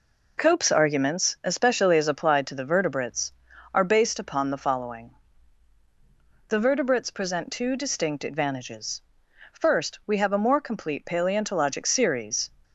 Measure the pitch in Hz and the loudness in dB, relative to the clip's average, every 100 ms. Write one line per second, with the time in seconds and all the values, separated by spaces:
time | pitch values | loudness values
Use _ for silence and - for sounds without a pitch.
0 | _ _ _ - 311 339 - - 151 147 | _ _ _ 2 2 4 2 4 4 2
1 | 135 175 - - 185 180 247 233 190 160 | 0 0 -2 -2 -6 0 0 4 4 4
2 | 151 135 165 143 135 139 131 175 180 135 | 2 0 2 2 0 -8 0 0 2 -2
3 | 120 - - _ _ - - 196 185 214 | -4 -6 -8 _ _ -20 -4 -2 4 4
4 | 226 - - 143 139 139 143 131 123 117 | 2 -2 -6 -2 -2 -2 -2 -2 -4 -12
5 | 117 _ _ _ _ _ _ _ _ _ | -16 _ _ _ _ _ _ _ _ _
6 | _ _ _ _ _ 214 240 285 262 247 | _ _ _ _ _ 0 2 2 2 0
7 | - - 185 175 - - 247 262 277 - | 0 -6 -4 -4 -4 -6 -4 -4 -4 -2
8 | 160 147 139 143 143 131 123 113 - - | -2 -2 -6 -2 -2 -4 -10 -12 -10 -10
9 | _ _ _ _ - - 320 208 - - | _ _ _ _ -20 0 2 2 0 -10
10 | - 208 202 202 220 285 - 214 160 143 | -4 0 2 2 2 2 0 -6 -4 -6
11 | - 170 180 202 214 185 143 - - - | -4 -2 0 0 -2 0 0 -2 -2 0
12 | 214 127 107 - - _ _ | 2 0 -4 -6 -8 _ _